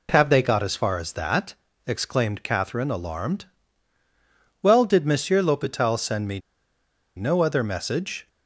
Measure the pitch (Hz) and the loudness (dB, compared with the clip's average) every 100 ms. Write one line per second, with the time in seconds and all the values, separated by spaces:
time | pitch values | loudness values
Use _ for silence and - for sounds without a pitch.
0 | - 156 143 139 123 107 101 - 104 90 | 2 2 6 4 4 0 0 -2 -2 -2
1 | 82 - 80 123 - - _ _ - 117 | -6 -8 -2 -2 -4 -20 _ _ -8 -6
2 | - 131 113 104 - 104 95 120 143 98 | -2 -2 -2 -4 -4 -2 -2 -4 -4 -4
3 | 85 80 107 202 - _ _ _ _ _ | -6 -6 -4 -4 -8 _ _ _ _ _
4 | _ _ _ _ _ _ 196 233 226 190 | _ _ _ _ _ _ 4 6 6 2
5 | 147 143 - 190 180 143 - - 120 113 | 4 0 2 2 2 0 -2 -2 0 0
6 | - 107 104 98 _ _ _ _ _ _ | -2 -4 -4 -6 _ _ _ _ _ _
7 | _ - 110 175 160 143 110 90 - 131 | _ -8 -2 2 2 0 -2 -4 -4 -6
8 | 190 - - _ | -6 -12 -16 _